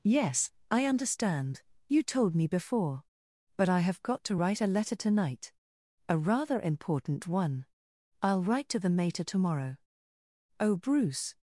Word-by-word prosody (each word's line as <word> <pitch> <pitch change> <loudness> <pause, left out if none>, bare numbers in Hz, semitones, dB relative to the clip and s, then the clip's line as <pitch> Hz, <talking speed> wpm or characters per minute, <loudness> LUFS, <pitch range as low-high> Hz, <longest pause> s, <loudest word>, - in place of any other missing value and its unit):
'Yes, 145 - +3 0.2
I 240 +5 +4
understand, 220 - 0 0.3
you 305 +2 +5
told 225 - +1
me 165 -1 +3
before; 175 - -1 0.5
but 190 -1 +3
I 180 -1 +4
have 185 +1 0
got 245 +2 -2
to 200 -4 -1
write 185 +4 +1
a 210 - +3
letter 210 +4 0
tonight, 200 - 0 0.6
a 175 - +3
rather 235 - +1
important 150 -2 -3
one. 155 -8 -1 0.5
I'll 195 -2 +2
write 250 +8 0
to 235 - +1
the 185 -3 0
mater 175 0 +1
tomorrow.' 160 -8 -1 0.8
'Oh, 210 -1 +3
Bruce!' 220 - 0
190 Hz, 145 wpm, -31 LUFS, 160-225 Hz, 0.8 s, you